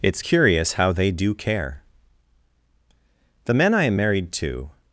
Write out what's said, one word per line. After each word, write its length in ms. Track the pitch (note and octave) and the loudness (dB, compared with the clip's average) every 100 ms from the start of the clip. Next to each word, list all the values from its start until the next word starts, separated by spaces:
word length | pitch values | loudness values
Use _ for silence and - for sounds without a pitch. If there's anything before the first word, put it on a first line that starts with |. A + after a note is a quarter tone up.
It's 200 | G2 - | 0 -2
curious 540 | - E3+ C3+ E2 E2 | 0 4 4 4 0
how 180 | - F#2 | 0 0
they 200 | F2 F#2+ | 2 -2
do 220 | F2 G2 | 0 -4
care 480 | G#2 - G#2+ C#2 C2+ _ _ _ _ _ _ _ _ _ _ _ _ _ _ _ _ | -2 -4 -6 -6 -12 _ _ _ _ _ _ _ _ _ _ _ _ _ _ _ _
The 100 | - | 0
men 200 | A#2+ F#3+ | 2 4
I 100 | A3 | 2
am 140 | C#3+ G2 | 2 2
married 340 | G#2 G2 F2 | 0 0 -4
to. 380 | - D2+ B1+ C#2+ _ _ | -6 -6 -6 -12 _ _